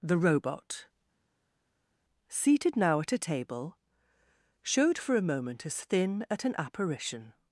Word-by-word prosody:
The 175 +1 +2
Robot, 165 -5 0 1.4
seated 290 +2 +3
now 165 -8 +4
at 155 - -5
a 250 - +1
table, 130 +1 -5 0.9
showed 310 +6 +4
for 265 - -1
a 225 - +4
moment 130 -7 -3
as 155 - -5
thin 195 +3 0
at 210 +3 -4
an 255 -2 -1
apparition. 120 - -5
180 Hz, 130 wpm, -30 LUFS, 145-230 Hz, 1.4 s, now